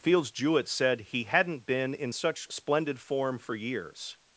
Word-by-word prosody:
Fields 170 -7 +4
Jewett 145 +8 +2
said 130 -3 +2
he 120 +3 -3
hadn't 155 - +3
been 130 +1 0
in 120 -4 -5
such 160 +5 -2
splendid 145 -3 0
form 135 -2 -2
for 115 -1 -6
years. 115 +4 -7
130 Hz, 165 wpm, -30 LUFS, 120-150 Hz, -, Fields